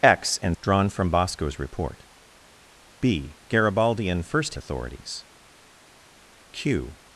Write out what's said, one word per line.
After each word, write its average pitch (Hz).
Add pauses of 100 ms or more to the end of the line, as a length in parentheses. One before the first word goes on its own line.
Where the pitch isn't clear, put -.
x -
and 87
drawn 98
from 92
Bosco's 85
report. 69 (960)
B. 76 (100)
Garibaldian 107
first -
authorities, - (1300)
q. 82 (200)